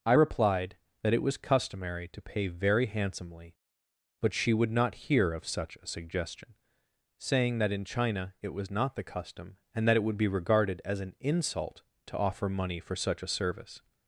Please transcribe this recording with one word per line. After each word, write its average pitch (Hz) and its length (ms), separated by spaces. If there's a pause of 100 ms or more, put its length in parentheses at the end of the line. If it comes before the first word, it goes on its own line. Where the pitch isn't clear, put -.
I 113 100
replied 107 640 (260)
that 107 100
it 117 100
was 135 140
customary 90 720
to - 120
pay 101 260
very 98 380
handsomely, 90 720 (640)
but 110 120
she - 200
would 113 180
not 117 360
hear 101 260
of 80 120
such - 320
a - 100
suggestion, - 680 (600)
saying 123 420
that 104 140
in 101 100
China 98 580
it 92 120
was 95 180
not 113 240
the 104 80
custom 90 540 (180)
and 113 140
that 113 80
it 107 60
would 107 140
be 107 120
regarded 95 560
as 101 160
an 95 180
insult 147 600 (240)
to - 120
offer 98 300
money 92 320
for - 160
such - 280
a 90 40
service. - 540 (260)